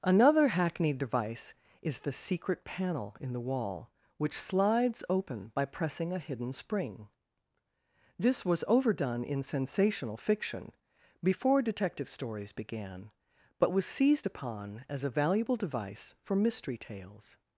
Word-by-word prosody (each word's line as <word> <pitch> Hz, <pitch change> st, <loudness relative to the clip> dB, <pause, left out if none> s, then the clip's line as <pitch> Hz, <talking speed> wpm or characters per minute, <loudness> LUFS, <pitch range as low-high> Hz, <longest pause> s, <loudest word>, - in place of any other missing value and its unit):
Another 270 Hz, +11 st, +8 dB
hackneyed 170 Hz, -, +1 dB
device 120 Hz, -3 st, -3 dB, 0.3 s
is 155 Hz, -6 st, -2 dB
the 145 Hz, -, -3 dB
secret 180 Hz, +6 st, -2 dB
panel 155 Hz, -, -4 dB
in 130 Hz, -3 st, -6 dB
the 120 Hz, -1 st, -5 dB
wall, 120 Hz, -9 st, -4 dB, 0.3 s
which 150 Hz, -1 st, -1 dB
slides 225 Hz, +5 st, +3 dB
open 125 Hz, -, -2 dB
by 140 Hz, -, +1 dB
pressing 160 Hz, +4 st, -3 dB
a 185 Hz, -, -1 dB
hidden 130 Hz, -6 st, -6 dB
spring. 180 Hz, -, -4 dB, 1.1 s
This 250 Hz, +3 st, +2 dB
was 175 Hz, -2 st, +2 dB
overdone 205 Hz, -, +3 dB
in 135 Hz, +1 st, -3 dB
sensational 135 Hz, -, 0 dB
fiction, 215 Hz, -, -1 dB, 0.5 s
before 260 Hz, +10 st, +4 dB
Detective 200 Hz, -, -2 dB
Stories 105 Hz, -6 st, -6 dB
began, 105 Hz, -2 st, -9 dB, 0.5 s
but -, -, +5 dB
was 190 Hz, 0 st, +2 dB
seized 285 Hz, -4 st, +4 dB
upon 115 Hz, -, -7 dB
as 140 Hz, -1 st, -6 dB
a 140 Hz, -, +1 dB
valuable 195 Hz, -, +2 dB
device 125 Hz, -, -5 dB
for 195 Hz, -, -1 dB
Mystery 200 Hz, -, +1 dB
tales. 105 Hz, -1 st, -13 dB
145 Hz, 135 wpm, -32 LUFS, 120-195 Hz, 1.1 s, Another